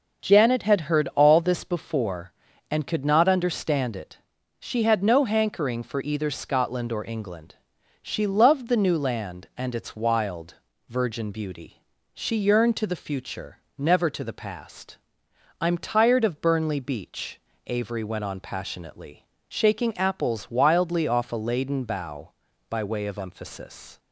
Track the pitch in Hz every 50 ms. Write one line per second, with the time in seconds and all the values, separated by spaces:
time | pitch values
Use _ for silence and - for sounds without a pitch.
0 | _ _ _ _ - - 196 202 220 240 254 254 - 202 214 180 151 139 165 151
1 | 151 - _ - 147 147 156 170 165 180 180 - - _ 180 165 - - - 139
2 | 117 101 92 87 87 90 _ _ _ _ _ _ _ _ 156 156 147 - 170 147
3 | 131 147 147 160 170 185 190 185 175 180 - - - - 147 139 131 120 104 92
4 | 78 _ - _ _ _ _ _ _ _ _ _ - - - 240 214 226 220 185
5 | 185 214 233 277 277 202 214 220 220 214 - - 156 131 120 117 117 - - 139
6 | - 147 147 139 151 147 139 - - - 143 131 123 - 123 123 120 117 120 107
7 | - - 113 113 104 98 87 80 78 - - _ _ _ _ _ _ _ _ _
8 | _ - - - 214 196 190 208 226 269 311 269 247 226 247 220 202 185 175 156
9 | 143 131 120 113 104 92 87 90 92 _ _ - 131 127 117 113 - - - 107
10 | 110 117 117 113 110 101 90 85 82 85 - _ _ _ _ _ _ _ 117 127
11 | 123 120 113 120 110 104 101 110 104 95 87 87 82 - _ _ _ _ _ _
12 | _ _ _ - - - 233 220 196 196 208 220 233 240 226 - 220 170 175 -
13 | - - 147 135 - - - 90 78 71 - _ _ _ _ - 139 156 180 175
14 | 175 156 - - 127 110 - - - 101 92 80 76 - - - - - - _
15 | _ _ _ _ _ _ _ _ _ _ _ _ 170 170 175 170 - - - 214
16 | 226 240 254 254 214 202 156 _ - 165 165 160 160 156 151 143 123 143 131 107
17 | 87 _ - - - - - _ _ _ _ _ _ - 123 120 120 - 120 113
18 | 110 104 110 107 104 101 95 95 - - - 95 92 - - 90 85 73 - 82
19 | 85 76 71 - _ _ _ _ _ _ - - - 214 214 - 247 233 - -
20 | 185 190 190 - 151 123 113 107 - - 117 120 135 151 165 175 180 160 170 170
21 | 160 120 120 120 120 - 120 110 107 117 120 127 135 131 143 135 127 110 104 95
22 | 87 80 73 73 76 - _ _ _ _ _ _ _ _ 113 113 107 98 110 107
23 | 104 101 98 101 95 92 - - 90 - - - - - - - - - - _
24 | _ _